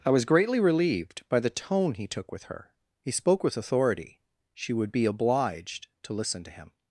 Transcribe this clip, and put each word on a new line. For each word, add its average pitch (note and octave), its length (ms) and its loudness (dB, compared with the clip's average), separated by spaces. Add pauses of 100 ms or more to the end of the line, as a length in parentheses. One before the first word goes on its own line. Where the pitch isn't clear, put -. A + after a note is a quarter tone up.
I C3+ 60 0
was C3 160 4
greatly G#3+ 340 4
relieved E3 680 2
by B2 100 4
the A#2 120 0
tone F#3+ 420 -2
he G2 140 -8
took - 240 -10
with F#2 120 -12
her. - 300 -14 (280)
He C3+ 100 -8
spoke F#3 320 2
with D3 120 0
authority: B2 640 -2 (340)
she - 200 -6
would G#2+ 180 0
be A#2+ 140 2
obliged A2 840 -2 (160)
to - 100 -10
listen G2+ 300 -6
to E2 80 -16
him. E2 200 -20 (200)